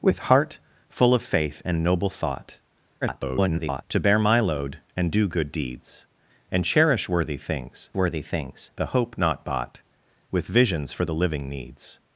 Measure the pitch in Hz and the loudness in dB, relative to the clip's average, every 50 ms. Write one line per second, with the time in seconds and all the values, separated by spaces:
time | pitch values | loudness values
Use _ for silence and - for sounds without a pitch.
0 | - 190 - - - - 127 139 156 151 - - _ _ _ _ _ _ - - | 2 0 0 0 2 4 4 4 4 0 -10 -20 _ _ _ _ _ _ 2 4
1 | 127 123 123 120 - - - 85 78 76 76 - - 92 87 82 80 87 90 87 | 6 6 6 4 2 0 0 0 0 0 -4 -6 -4 -2 0 2 2 2 2 2
2 | 95 95 - - 82 73 67 - - - - _ _ _ _ _ _ _ _ _ | 0 -4 -4 -4 -4 -4 -4 -6 -12 -20 -20 _ _ _ _ _ _ _ _ _
3 | - 71 64 - - 65 65 98 98 92 80 80 80 73 69 - - _ - 95 | -6 -6 -4 -6 -6 -4 0 0 2 2 0 -2 -2 -4 -6 -6 -8 _ -2 0
4 | 78 101 104 107 107 104 113 120 113 90 78 71 71 71 76 - _ _ _ 92 | 4 4 4 4 4 4 4 4 2 0 0 -2 -4 -6 -6 -10 _ _ _ -2
5 | 87 85 82 107 107 92 - 87 76 71 - 82 69 64 62 - _ - - - | -2 0 2 0 0 2 0 -2 -2 -2 -4 -6 -4 -6 -6 -12 _ -16 -18 -18
6 | - _ _ _ _ _ _ _ _ _ 92 92 87 - - 151 160 160 131 107 | -18 _ _ _ _ _ _ _ _ _ -2 -2 0 2 2 2 4 4 2 0
7 | - - 90 85 80 71 73 73 - - 80 69 64 64 - - - - - 98 | 0 0 0 0 0 0 -4 -6 -4 -4 -4 -4 -4 -10 -12 -14 -14 -6 -2 0
8 | 92 87 76 80 73 - - 82 69 65 - - - - _ - 82 - - 127 | 0 0 0 -4 -6 -4 -6 -6 -6 -6 -12 -14 -16 -16 _ -6 -4 0 0 -2
9 | 120 117 - - 90 82 71 - _ - 69 64 60 - - - _ _ _ _ | -2 -2 -2 0 0 0 0 -2 _ -6 -4 -4 -4 -8 -12 -20 _ _ _ _
10 | _ _ _ _ _ _ - 90 - - 90 120 127 104 92 76 71 65 - - | _ _ _ _ _ _ -2 -2 -2 2 2 4 4 4 2 -2 -4 -6 -4 -4
11 | 87 78 80 80 90 87 78 71 71 67 69 67 62 64 67 - - - - _ | -2 -2 0 0 0 0 0 -4 -6 -6 -8 -8 -10 -12 -14 -14 -14 -14 -14 _
12 | _ _ _ | _ _ _